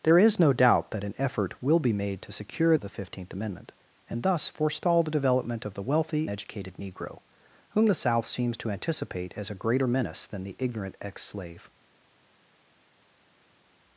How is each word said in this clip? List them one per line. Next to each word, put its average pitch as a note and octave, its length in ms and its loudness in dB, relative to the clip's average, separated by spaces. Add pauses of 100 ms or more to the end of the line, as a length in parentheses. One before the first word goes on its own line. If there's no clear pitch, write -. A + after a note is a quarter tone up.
There E3 160 6
is G#3+ 200 6
no D#3 120 6
doubt A#2+ 400 6
that G2+ 120 -4
an G2+ 160 -6
effort A#2 420 0
will C#3+ 160 2
be C3 160 2
made G2+ 300 -2
to - 80 -14
secure E3 440 0
of D3 60 0
the G#2 100 -10
Fifteenth - 420 -10
Amendment, F#2 400 -6 (340)
and A#2 140 -6
thus F3 280 0
forestall E3+ 540 2
the D#3 80 -2
development B2+ 540 0
of G2+ 80 -6
the - 80 -6
wealthy D3+ 480 0
educated G2 500 -8
Negro, - 440 -10 (500)
whom A3 140 2
the G#3 100 4
South A#2 300 2
seems A#2+ 320 -2
to A2 140 -4
anticipate G2 680 -4
as G#2 140 -6
a G2+ 40 -6
greater B2 320 0
menace A#2+ 380 -2
than F#2+ 200 -6
the G2 120 -8
ignorant A2 460 -4
ex G2+ 200 -8
slave. F2+ 460 -8 (2250)